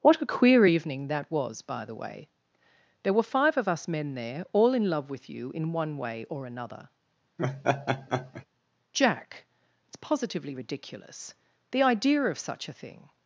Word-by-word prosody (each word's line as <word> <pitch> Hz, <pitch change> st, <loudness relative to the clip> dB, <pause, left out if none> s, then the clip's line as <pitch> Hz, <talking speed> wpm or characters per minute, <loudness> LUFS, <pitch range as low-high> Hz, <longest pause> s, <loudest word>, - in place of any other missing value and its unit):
What 315 Hz, +3 st, +8 dB
a 295 Hz, -, -2 dB
queer 250 Hz, -5 st, +7 dB
evening 155 Hz, -6 st, +3 dB
that 150 Hz, -1 st, -4 dB
was, 135 Hz, -8 st, -3 dB
by -, -, -8 dB
the -, -, -12 dB
way! -, -, -12 dB, 0.7 s
There 195 Hz, -, +2 dB
were 230 Hz, +4 st, +1 dB
five 300 Hz, +2 st, +4 dB
of 235 Hz, -7 st, 0 dB
us 170 Hz, -4 st, -1 dB
men 150 Hz, -4 st, -4 dB
there, 125 Hz, +8 st, -8 dB
all 225 Hz, +4 st, +6 dB
in 230 Hz, -6 st, +2 dB
love 150 Hz, -5 st, -2 dB
with 135 Hz, -1 st, -11 dB
you 125 Hz, +2 st, -10 dB
in 165 Hz, 0 st, -4 dB
one 155 Hz, -3 st, -3 dB
way 115 Hz, -3 st, -6 dB
or 140 Hz, -5 st, -7 dB
another." 120 Hz, -2 st, -12 dB, 2.1 s
"Jack! -, -, +1 dB, 0.4 s
It's -, -, -17 dB
positively 210 Hz, -, -4 dB
ridiculous! 130 Hz, +2 st, -11 dB, 0.3 s
The 270 Hz, +2 st, +3 dB
idea 270 Hz, +4 st, +4 dB
of -, -, -1 dB
such -, -, -7 dB
a -, -, -11 dB
thing!" -, -, -18 dB
165 Hz, 165 wpm, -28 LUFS, -, 2.1 s, What